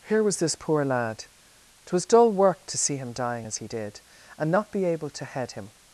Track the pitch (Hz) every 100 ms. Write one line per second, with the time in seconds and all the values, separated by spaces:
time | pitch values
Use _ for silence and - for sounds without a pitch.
0 | - 214 208 170 160 - - 151 139 127
1 | 113 110 - - - - - _ - 180
2 | - 233 233 196 196 165 - - - 139
3 | 127 117 123 120 113 - 110 113 104 -
4 | - - - - 151 190 214 208 180 160
5 | 151 - 139 139 120 - 98 - _